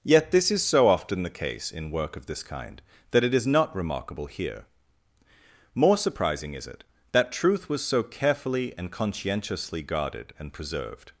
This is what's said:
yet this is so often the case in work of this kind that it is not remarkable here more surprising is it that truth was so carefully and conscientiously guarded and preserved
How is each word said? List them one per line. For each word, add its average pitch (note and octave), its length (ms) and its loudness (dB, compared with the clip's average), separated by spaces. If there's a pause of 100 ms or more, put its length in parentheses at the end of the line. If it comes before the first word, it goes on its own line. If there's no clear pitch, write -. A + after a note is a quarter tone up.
yet D#3 280 6
this F3+ 200 4
is G3+ 120 2
so C3 240 6
often F#2 360 2
the E2+ 60 -4
case C2 420 -6
in D#2 200 -8
work D#2 240 -4
of D2+ 100 -12
this - 180 -10
kind B1 380 -12 (300)
that A#2 120 6
it B2 100 0
is A#2+ 120 2
not D3 300 2
remarkable D2 500 -6
here B1 400 -8 (1080)
more F3 220 6
surprising D2+ 560 -2
is B1+ 140 -12
it - 160 -18 (280)
that B2 200 4
truth F#3 360 0
was D3 160 -4
so B2 200 2
carefully C3 760 -2
and F2+ 140 -8
conscientiously G2 920 -4
guarded C#2+ 580 -6
and D2+ 140 -12
preserved C#2+ 560 -10 (100)